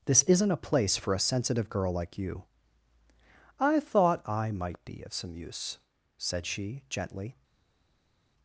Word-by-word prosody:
This 140 -1 +9
isn't 185 +6 +5
a 175 - +1
place 100 -5 +2
for 100 - -1
a 95 - -1
sensitive 120 -2 +1
girl 95 -2 -1
like 85 -1 -6
you." 95 -1 -7 1.1
"I 295 +3 +5
thought 200 - +3
I 110 +1 -2
might 90 -4 -6
be - - -13
of - - -15
some 85 -3 -6
use," 85 -2 -7 0.4
said 90 -1 -3
she, 105 +9 -5
gently. 105 +4 -7
105 Hz, 150 wpm, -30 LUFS, 90-140 Hz, 1.1 s, This